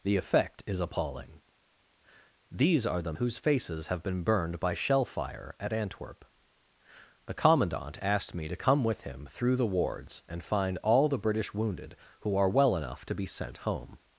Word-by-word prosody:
The 100 Hz, 0 st, +3 dB
effect 90 Hz, -, +1 dB
is 95 Hz, -2 st, -3 dB
appalling. 90 Hz, -, -5 dB, 1.1 s
These 145 Hz, -4 st, +3 dB
are 90 Hz, -, -1 dB
the 80 Hz, -1 st, -5 dB
whose 120 Hz, +8 st, -2 dB
faces 90 Hz, -, 0 dB
have 90 Hz, -2 st, -2 dB
been 90 Hz, -2 st, -3 dB
burned 85 Hz, -5 st, +1 dB
by 90 Hz, -2 st, 0 dB
shell 135 Hz, +3 st, +3 dB
fire -, -, -7 dB
at -, -, -4 dB
Antwerp. 110 Hz, -3 st, -5 dB, 1.0 s
The -, -, -5 dB
Commandant 75 Hz, +2 st, +3 dB
asked 100 Hz, 0 st, 0 dB
me 80 Hz, -3 st, -5 dB
to -, -, -5 dB
come 135 Hz, 0 st, +3 dB
with 115 Hz, -2 st, -1 dB
him 70 Hz, +2 st, -10 dB
through 125 Hz, +1 st, +1 dB
the 125 Hz, -2 st, +2 dB
wards 95 Hz, -4 st, -2 dB
and 85 Hz, 0 st, -8 dB
find 95 Hz, +1 st, 0 dB
all 125 Hz, +9 st, +5 dB
the 140 Hz, -3 st, 0 dB
British 110 Hz, 0 st, -1 dB
wounded 105 Hz, -3 st, -4 dB, 0.3 s
who 100 Hz, -2 st, -1 dB
are 95 Hz, -1 st, +4 dB
well 135 Hz, +2 st, +5 dB
enough 70 Hz, -6 st, -6 dB
to -, -, -3 dB
be 95 Hz, -1 st, -4 dB
sent -, -, -4 dB
home. -, -, -5 dB
100 Hz, 180 wpm, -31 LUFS, 85-120 Hz, 1.1 s, all